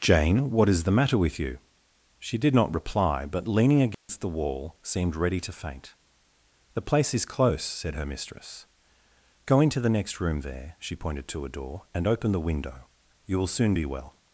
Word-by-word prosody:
"Jane, 95 - +5
what 110 -3 +4
is 90 -5 +4
the 95 +4 +3
matter 140 +1 +4
with 85 -4 +1
you?" 65 -6 -5 0.6
She 115 - -5
did 150 +2 +3
not 110 -9 +4
reply, 80 -4 -1
but, 90 +7 -5
leaning 125 +6 +5
against 105 -3 -4
the 95 -5 -5
wall, 75 0 -5
seemed 90 -3 -2
ready 90 +3 0
to 90 - -6
faint. 75 -5 -12 0.8
"The - - -3
place 145 -3 +2
is 120 - +2
close," - - +1
said 80 - -4
her 75 0 -6
mistress. 70 -2 -10 0.8
"Go 135 - +6
into 150 -2 +4
the 115 -2 +2
next 105 -2 -2
room 80 -6 -2
there," 70 +3 -12
she - - -7
pointed 75 -7 -7
to - - -6
a - - -8
door 65 +1 -11
"and 85 +3 -2
open 115 0 +1
the 85 -4 -2
window. 65 -5 -5 0.4
You 95 - -1
will 95 0 0
soon 100 +2 +2
be 85 -3 0
well." 70 -1 -9
90 Hz, 195 wpm, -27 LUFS, 75-110 Hz, 0.8 s, Go